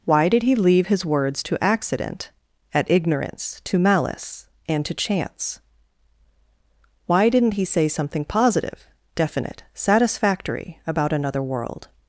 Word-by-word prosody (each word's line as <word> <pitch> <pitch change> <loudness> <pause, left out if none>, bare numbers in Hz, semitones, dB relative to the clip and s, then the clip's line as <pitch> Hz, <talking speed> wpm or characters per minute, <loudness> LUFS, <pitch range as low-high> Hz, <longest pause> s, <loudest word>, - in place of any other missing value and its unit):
Why 155 +1 +4
did 235 +3 +3
He 260 +2 +4
leave 180 -4 +4
His 190 -2 0
words 140 -3 -1
to - - -3
accident, 215 +4 -2 0.4
at - - +1
ignorance, 165 -5 -1
to 185 - 0
malice, 195 0 0 0.2
and 150 -2 -1
to 170 - -5
chance? 195 -8 -3 1.5
Why 190 +6 +5
didn't 240 -2 +3
He 195 -2 -1
say 165 -3 +1
something 150 0 -3
positive, 225 +7 0 0.3
definite, - - -3
satisfactory, 205 -5 0
about 155 -1 -1
another 140 -2 -2
world? 130 -3 -7
180 Hz, 130 wpm, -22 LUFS, 150-205 Hz, 1.5 s, Why